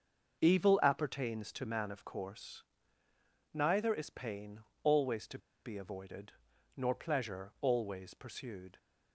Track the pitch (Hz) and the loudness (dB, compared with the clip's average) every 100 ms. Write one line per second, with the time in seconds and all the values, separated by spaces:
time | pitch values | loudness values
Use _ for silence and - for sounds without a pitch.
0 | _ _ _ _ 160 185 202 196 143 135 | _ _ _ _ 6 6 6 6 6 4
1 | 147 - 123 110 104 - 113 113 104 98 | -2 -2 -4 -4 -6 -8 -4 -2 -4 -8
2 | - 110 95 107 - - _ _ _ _ | -8 -6 -6 -8 -16 -18 _ _ _ _
3 | _ _ _ _ _ 151 151 196 226 214 | _ _ _ _ _ -2 2 2 0 -2
4 | - - 120 101 104 104 - _ 151 151 | -4 -8 -6 -6 -8 -14 -18 _ 4 4
5 | 131 110 - 101 _ _ - 101 95 95 | 4 -2 -4 -14 _ _ -8 -8 -6 -8
6 | 95 95 107 _ _ _ _ - 127 120 | -8 -12 -12 _ _ _ _ -2 -2 -2
7 | - 143 113 92 98 _ 139 120 104 95 | 0 0 0 -6 -10 _ 2 2 0 -6
8 | 92 - 123 - 127 98 92 - _ _ | -8 -14 -12 -10 -10 -10 -12 -18 _ _
9 | _ | _